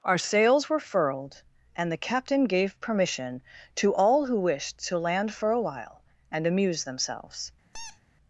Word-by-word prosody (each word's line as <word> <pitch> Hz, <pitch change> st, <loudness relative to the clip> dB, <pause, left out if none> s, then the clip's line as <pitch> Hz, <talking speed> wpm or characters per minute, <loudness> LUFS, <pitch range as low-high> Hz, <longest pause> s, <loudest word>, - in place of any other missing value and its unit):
Our 185 Hz, -1 st, +3 dB
sails 230 Hz, -, +4 dB
were 310 Hz, -1 st, +1 dB
furled, 140 Hz, -, -2 dB, 0.3 s
and 170 Hz, 0 st, -2 dB
the 160 Hz, -, -5 dB
captain 265 Hz, +3 st, +1 dB
gave 190 Hz, -3 st, 0 dB
permission 135 Hz, -, -2 dB, 0.3 s
to 200 Hz, -1 st, +3 dB
all 235 Hz, +10 st, +5 dB
who 245 Hz, -5 st, 0 dB
wished 170 Hz, -7 st, -2 dB
to 180 Hz, -, -1 dB
land 180 Hz, +5 st, -1 dB
for 215 Hz, 0 st, -1 dB
a 240 Hz, +1 st, +1 dB
while -, -, -8 dB, 0.3 s
and 155 Hz, +1 st, -1 dB
amuse 180 Hz, -3 st, +1 dB
themselves. 130 Hz, -1 st, -6 dB
190 Hz, 150 wpm, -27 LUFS, 165-230 Hz, 0.3 s, all